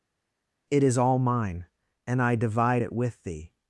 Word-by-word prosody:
It 145 Hz, -1 st, +3 dB
is 130 Hz, -2 st, +3 dB
all 130 Hz, +1 st, +3 dB
mine, 115 Hz, -9 st, -2 dB, 0.4 s
and 125 Hz, +1 st, -1 dB
I 120 Hz, 0 st, +2 dB
divide 120 Hz, +1 st, +1 dB
it 115 Hz, -, -4 dB
with 120 Hz, +1 st, -4 dB
thee." 80 Hz, +1 st, -12 dB
120 Hz, 160 wpm, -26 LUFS, 110-125 Hz, 0.4 s, It